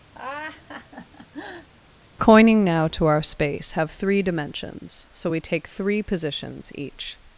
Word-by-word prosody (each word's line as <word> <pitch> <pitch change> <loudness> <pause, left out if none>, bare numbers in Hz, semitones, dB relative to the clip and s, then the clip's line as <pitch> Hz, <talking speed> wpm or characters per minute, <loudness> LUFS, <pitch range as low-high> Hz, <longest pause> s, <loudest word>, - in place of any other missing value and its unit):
Coining 220 -1 +8
now 165 -3 +1
to 165 0 -1
our 150 0 +3
space, 150 -1 -1
have 160 -2 -2
three 200 +3 -1
dimensions, 165 -7 -6
so 175 - -4
we 165 -1 -2
take 165 0 -5
three 205 +1 -3
positions 150 - -6
each. - - -10
165 Hz, 115 wpm, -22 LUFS, 155-200 Hz, -, Coining